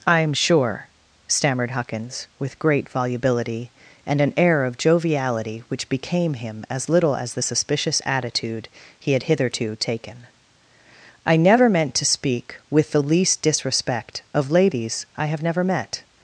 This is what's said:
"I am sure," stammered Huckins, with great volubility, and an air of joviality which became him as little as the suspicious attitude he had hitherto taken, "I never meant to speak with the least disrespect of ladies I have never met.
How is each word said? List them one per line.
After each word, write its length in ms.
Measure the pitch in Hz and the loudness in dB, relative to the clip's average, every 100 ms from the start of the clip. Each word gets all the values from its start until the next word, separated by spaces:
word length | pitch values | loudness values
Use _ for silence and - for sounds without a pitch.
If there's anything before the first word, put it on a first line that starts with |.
| - | 4
"I 140 | 165 | 2
am 120 | 156 | 2
sure," 540 | 139 - 165 120 98 - _ _ _ - | 0 2 4 4 -2 -10 _ _ _ -4
stammered 440 | - 147 127 120 | 0 0 0 -2
Huckins, 560 | 127 120 110 117 - - _ | -4 -4 -6 -8 -12 -16 _
with 180 | 135 - | -8 -2
great 320 | 156 143 - | 0 2 0
volubility, 800 | 131 127 123 131 120 117 113 120 _ - - | -4 -2 0 0 0 -2 -6 -10 _ -20 -16
and 160 | - 143 | -4 0
an 140 | 143 | 2
air 280 | - 175 156 | 2 2 2
of 160 | 127 123 | 0 0
joviality 840 | 160 170 165 143 131 113 110 113 - | 2 2 2 -2 -2 -4 -6 -10 -8
which 220 | 131 - | -8 -4
became 440 | 135 - 175 170 | -4 -2 -2 0
him 320 | 127 113 107 107 | -2 -8 -10 -8
as 180 | 131 - | -8 2
little 260 | 170 165 | 2 2
as 200 | 123 123 | -2 -4
the 80 | - | -6
suspicious 580 | - 120 - 147 - - - | -4 -4 -2 -2 -2 -4 -2
attitude 640 | 135 120 - 113 113 - - - _ | -4 -2 -6 -6 -8 -10 -20 -20 _
he 140 | - | 0
had 120 | 131 | 0
hitherto 520 | - 151 123 - 113 110 | 2 2 2 -2 -6 -4
taken, 520 | - 113 - 120 120 _ _ _ _ _ _ - - _ - | -4 -6 -8 -18 -20 _ _ _ _ _ _ -20 -20 _ 0
"I 100 | 165 | 4
never 320 | 175 233 247 | 6 6 6
meant 260 | 180 147 - | 4 0 -2
to 100 | 147 | -2
speak 500 | - 143 120 - - _ | -2 0 -2 -6 -20 _
with 220 | 151 147 | 2 4
the 100 | 151 | 0
least 400 | 143 170 185 - | 2 2 2 2
disrespect 800 | 156 147 135 - - 120 - - _ | 0 -2 -2 -4 -2 -4 -6 -16 _
of 180 | 147 135 | -2 2
ladies 560 | 170 190 131 113 - - - | 2 2 0 -4 -8 -12 -6
I 80 | 151 | -4
have 160 | 151 | -2
never 220 | 165 165 | -2 0
met. 380 | 185 170 104 - _ _ | 0 -2 -4 -12 _ _